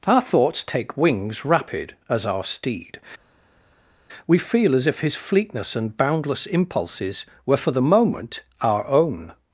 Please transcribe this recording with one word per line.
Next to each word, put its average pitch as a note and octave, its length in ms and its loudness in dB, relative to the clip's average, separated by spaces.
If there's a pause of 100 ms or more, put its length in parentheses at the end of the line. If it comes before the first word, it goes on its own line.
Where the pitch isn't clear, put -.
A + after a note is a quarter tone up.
Our B3 140 6
thoughts D#3 420 2
take - 340 -6
wings A2 480 0
rapid C#3 480 -2 (160)
as A2+ 160 0
our F#2+ 180 -2
steed. - 560 -8 (1300)
We F3 120 6
feel G#3+ 340 2
as C3 140 2
if C#3+ 140 -2
his D3+ 140 -2
fleetness G3 600 -2
and A2 220 -4
boundless C#3 500 0
impulses G2+ 800 -2 (200)
were C3+ 120 4
for - 140 -2
the B2+ 100 0
moment E3+ 640 2 (180)
our G#2+ 260 0
own. C3+ 460 0 (220)